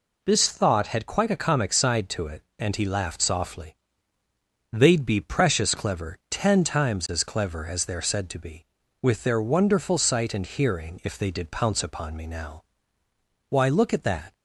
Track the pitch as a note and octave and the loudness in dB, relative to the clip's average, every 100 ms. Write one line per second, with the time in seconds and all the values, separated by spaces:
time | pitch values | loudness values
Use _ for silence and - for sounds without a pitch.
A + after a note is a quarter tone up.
0 | _ _ - G#3 - - C3 A2 G#2 A#2 | _ _ 0 2 2 2 4 4 2 -4
1 | - - A3 F#3+ - C#3+ G2 - C3 A#2 | -2 -2 0 -2 0 0 2 2 2 2
2 | G2 - D#2 D2 _ - G#2+ G2+ G2+ G2 | -2 -6 -6 -8 _ -6 -4 0 0 0
3 | F2 - - F#2 F2 - E2 _ _ _ | -4 -2 0 0 -2 -8 -16 _ _ _
4 | _ _ _ _ _ _ _ A2 D3 F3+ | _ _ _ _ _ _ _ 6 6 6
5 | A#2 G#2 - - F3 - G#2 - G#2+ F2 | 2 0 0 2 2 2 0 -2 -4 -4
6 | E2 - _ - G3 G3 E3 D3 C#3 G2 | -8 -12 _ -2 4 4 4 0 0 -2
7 | - - - A2 G2 E2 E2 F2+ - F2 | -2 -4 -2 -2 -2 -4 -6 -4 -4 -4
8 | - G#2+ F#2 E2+ E2+ D#2+ _ _ _ _ | -2 -4 -6 -10 -12 -16 _ _ _ _
9 | C3 A2+ B2+ A2+ A2 D#3+ G3+ G3 - F3 | 0 0 0 0 2 2 4 2 2 0
10 | - A#2+ A#2 G#2 F#2 - C3+ F2 D#2+ F2+ | 2 0 -2 -4 -6 0 0 0 -8 -8
11 | - - G2+ F2+ E2 - A#2 G2+ E2 - | -10 -4 -4 -4 -8 -2 0 0 -6 -8
12 | D#2+ D#2+ D#2+ E2 D#2+ D#2 _ _ _ _ | -10 -10 -10 -10 -10 -14 _ _ _ _
13 | _ _ _ _ _ C#3 C3 D#3+ A#3+ F#3+ | _ _ _ _ _ 2 4 4 2 0
14 | A#2 E2 - _ | -2 -4 -6 _